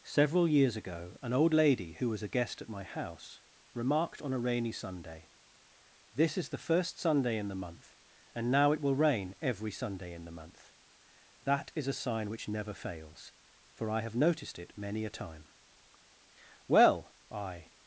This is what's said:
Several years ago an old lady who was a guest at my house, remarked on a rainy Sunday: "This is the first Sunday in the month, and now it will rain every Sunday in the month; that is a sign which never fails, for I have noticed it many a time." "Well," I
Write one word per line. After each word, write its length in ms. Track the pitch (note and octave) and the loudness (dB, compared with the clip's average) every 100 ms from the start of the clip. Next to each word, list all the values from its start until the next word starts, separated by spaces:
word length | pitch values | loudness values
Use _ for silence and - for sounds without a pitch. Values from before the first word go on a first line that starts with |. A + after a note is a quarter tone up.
Several 440 | - - D3 F3 E3+ | 0 4 4 4 4
years 280 | D3 C3+ | 6 4
ago 420 | G#2 - F2 F2 G2+ | 2 -6 -8 -8 -8
an 100 | B2 | 0
old 220 | B2+ D#3+ | 4 6
lady 400 | D#3 D#3 B2+ F2 | 6 6 4 -2
who 160 | E2 A#2+ | -2 -2
was 140 | G#2+ | -2
a 40 | G#2 | -2
guest 340 | B2 A#2+ - | 0 -2 -4
at 80 | - | -8
my 140 | G2+ | -8
house, 580 | F#2 D#3+ G#2 E2 - - _ - _ | -8 -6 -6 -8 -16 -20 _ -20 _
remarked 480 | A#2+ B2 D3+ E3+ - | -4 0 2 0 -4
on 100 | C#3 | -4
a 60 | C3 | -2
rainy 340 | A#2+ A#2+ A#2 | 0 0 -2
Sunday: 560 | A2 G2+ F#2 E2 D#2+ - _ _ _ _ _ _ _ _ | -4 -8 -8 -10 -14 -16 _ _ _ _ _ _ _ _
"This 240 | A#2+ D#3+ F#3+ | 0 2 0
is 120 | D3+ | -4
the 140 | - | -8
first 340 | - E3+ E3+ - | 2 2 2 -2
Sunday 380 | E3 D3 B2 A2 | 2 4 2 0
in 140 | G#2 | -2
the 120 | F#2+ | -4
month, 340 | F2 E2+ - - _ _ - | -8 -10 -20 -20 _ _ -12
and 160 | A#2+ A#2+ | -4 2
now 220 | C3+ D3 | 4 4
it 80 | D3+ | 4
will 160 | C#3 C3+ | 0 2
rain 400 | D#3 A2+ F#2 G2+ | 2 2 -2 -4
every 300 | C#3+ G2 G#2+ | -4 -2 -4
Sunday 420 | - A2 F#2+ F2+ | -4 -6 -4 -8
in 100 | E2+ | -10
the 80 | E2+ | -10
month; 420 | E2 E2 - - _ _ _ _ - - _ | -12 -14 -18 -20 _ _ _ _ -20 -20 _
that 260 | - C#3+ - - | -2 -2 -2 -4
is 100 | C3+ | -4
a 140 | C3 | -4
sign 300 | C3 A2+ G#2 | -2 -2 -2
which 200 | A2+ - | -6 -4
never 260 | G#2+ G#2 | -4 -4
fails, 580 | G2 G#2 E2 D#2 D#2 - _ _ _ - | -6 -8 -8 -12 -18 -20 _ _ _ -20
for 180 | - A2 | -6 -2
I 120 | A2 | -2
have 120 | A2 | -2
noticed 460 | A2+ D#3 E3+ - - | 2 2 2 -6 -12
it 120 | F2 - | -12 -8
many 280 | G2+ G#2+ | -4 -4
a 60 | A2 | -4
time." 380 | - F2+ D#2 D#2 _ _ _ _ _ _ _ _ - - - - | -6 -10 -10 -18 _ _ _ _ _ _ _ _ -20 -20 -20 4
"Well," 440 | E3 A#3 F2+ - _ _ | 8 8 6 -6 _ _
I 400 | G#2+ G2 F2 E2 _ | -8 -8 -10 -14 _